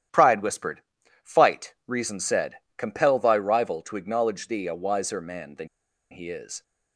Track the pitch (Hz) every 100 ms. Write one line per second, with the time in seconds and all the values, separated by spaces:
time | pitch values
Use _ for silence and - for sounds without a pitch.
0 | _ - 143 107 95 - 82 73 _ _
1 | _ _ - - 131 76 - _ - 123
2 | 107 101 - 104 73 - _ - 110 -
3 | 147 131 117 107 101 117 110 82 - 104
4 | 90 113 113 98 - 110 87 85 95 101
5 | 95 98 85 90 73 71 80 _ _ _
6 | _ 87 87 82 60 - _ _ _